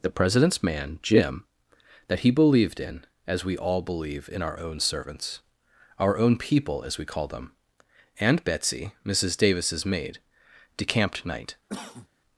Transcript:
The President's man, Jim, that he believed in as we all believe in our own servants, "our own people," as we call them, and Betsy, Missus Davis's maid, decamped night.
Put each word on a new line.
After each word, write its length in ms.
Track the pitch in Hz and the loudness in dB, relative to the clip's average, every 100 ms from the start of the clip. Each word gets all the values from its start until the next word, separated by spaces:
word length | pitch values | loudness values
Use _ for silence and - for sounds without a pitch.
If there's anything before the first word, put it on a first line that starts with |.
The 80 | 90 | -4
President's 540 | - 92 120 165 - | 2 2 6 4 2
man, 360 | 92 76 71 80 | -2 -2 -6 -8
Jim, 420 | - 110 76 65 - _ _ _ _ - - | 4 6 6 -4 -14 _ _ _ _ -20 -6
that 140 | 95 | 2
he 100 | 120 | 2
believed 480 | 127 156 131 98 - | 6 6 6 4 -2
in 260 | - - _ _ - | -10 -10 _ _ -4
as 180 | 92 | -2
we 100 | 95 | -2
all 260 | 90 87 92 | -2 0 -2
believe 480 | 90 85 78 71 - | -2 -6 -4 -8 -8
in 100 | 87 | -6
our 160 | 76 73 | -6 -6
own 200 | 82 78 | -8 -4
servants, 600 | - 76 65 76 - - _ _ _ _ _ - | -4 -4 -8 -10 -10 -12 _ _ _ _ _ 0
"our 180 | 98 101 | 0 4
own 200 | 120 120 | 4 2
people," 460 | - 147 - 71 | 2 0 0 -6
as 140 | 64 - | -6 -8
we 80 | |
call 220 | 76 - 73 | -6 -6 -6
them, 260 | - 64 _ _ _ _ _ _ - | -8 -12 _ _ _ _ _ _ -2
and 240 | 107 160 | 2 2
Betsy, 500 | - 80 - 62 101 _ | 0 -2 -2 -6 -10 _
Missus 320 | 101 98 92 | -4 -2 -2
Davis's 500 | - 104 90 - 82 | 2 2 4 -2 -4
maid, 320 | 95 92 - - _ _ _ - _ | -2 -4 -4 -12 _ _ _ -20 _
decamped 520 | - 101 117 98 - 87 | -4 0 2 0 -2 -8
night. 300 | - - - _ - - - - _ _ | -8 -10 -18 _ -14 -12 -18 -20 _ _